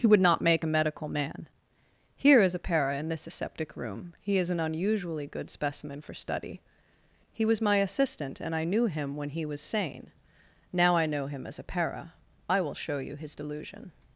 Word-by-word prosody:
"He 235 Hz, -, +6 dB
would 210 Hz, -2 st, +8 dB
not 175 Hz, -3 st, +5 dB
make 165 Hz, -1 st, +4 dB
a -, -, 0 dB
medical 155 Hz, -1 st, 0 dB
man! 145 Hz, 0 st, -4 dB, 0.7 s
Here 275 Hz, -4 st, +8 dB
is 185 Hz, -2 st, +3 dB
a -, -, -3 dB
para 145 Hz, -6 st, 0 dB
in 155 Hz, +3 st, -4 dB
this 160 Hz, -1 st, -1 dB
aseptic 160 Hz, -2 st, -4 dB
room. 120 Hz, -, -8 dB
He 200 Hz, -1 st, +1 dB
is 180 Hz, -1 st, +1 dB
an 175 Hz, -2 st, 0 dB
unusually 165 Hz, -1 st, -2 dB
good -, -, -8 dB
specimen 145 Hz, 0 st, -3 dB
for -, -, -13 dB
study. -, -, -2 dB, 0.7 s
He 225 Hz, -, 0 dB
was 225 Hz, 0 st, +3 dB
my 205 Hz, -2 st, +4 dB
assistant 200 Hz, -, +1 dB
and 165 Hz, +1 st, -4 dB
I 160 Hz, -, -1 dB
knew 205 Hz, +8 st, +2 dB
him 150 Hz, -7 st, -3 dB
when 145 Hz, 0 st, -5 dB
he 160 Hz, +1 st, -4 dB
was 145 Hz, -1 st, -5 dB
sane. 170 Hz, +1 st, -1 dB, 0.6 s
Now 175 Hz, 0 st, +5 dB
I 165 Hz, -1 st, +4 dB
know 145 Hz, -3 st, -2 dB
him 140 Hz, -2 st, -8 dB
as 150 Hz, -, -5 dB
a -, -, -11 dB
para. 170 Hz, -1 st, -4 dB, 0.4 s
I 190 Hz, +1 st, +4 dB
will 150 Hz, -5 st, -4 dB
show 145 Hz, -3 st, -4 dB
you 140 Hz, +2 st, -8 dB
his 150 Hz, 0 st, -4 dB
delusion." 150 Hz, +8 st, -8 dB
165 Hz, 205 wpm, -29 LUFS, 150-185 Hz, 0.7 s, would